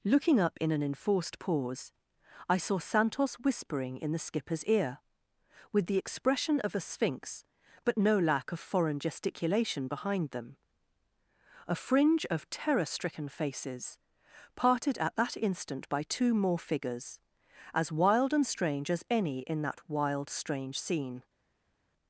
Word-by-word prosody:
Looking 280 - +5
up 170 -3 +2
in 160 0 +1
an 155 -2 +1
enforced 165 +6 -1
pause, 130 -8 -3 0.6
I 180 - +5
saw 185 +1 0
Santos 225 +9 +2
whispering 145 - -2
in 150 +3 -3
the 165 - -3
skipper's 155 +1 -4
ear, 180 - +2 0.7
with 205 -4 +3
the 195 - +1
expression 270 - +1
of 205 0 -3
a - - +1
sphinx - - -3 0.4
but 240 -2 +1
no 210 0 +5
lack 155 -5 +2
of 170 - -5
foreign 160 -6 0
gesticulation 165 - -1
behind 190 -2 -2
them 125 +2 -9 1.1
a 175 - 0
fringe 285 - +4
of 165 -2 -3
terror 275 - +1
stricken 155 -2 -4
faces, 135 -3 -5 0.6
parted 250 +2 +3
at - - 0
that 230 +2 +1
instant 180 -10 -3
by 145 0 0
two 240 +9 +2
more 190 -5 +3
figures, 125 -7 -5 0.5
as 160 0 +1
wild 205 - +5
and 295 -2 +4
strange 150 -8 -1
as 175 -1 0
any 175 - +1
in 155 +3 -3
that 145 -2 -4
wild, 145 -1 -1
strange 135 -3 -3
scene. 130 -8 -3
170 Hz, 145 wpm, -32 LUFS, 145-215 Hz, 1.1 s, Looking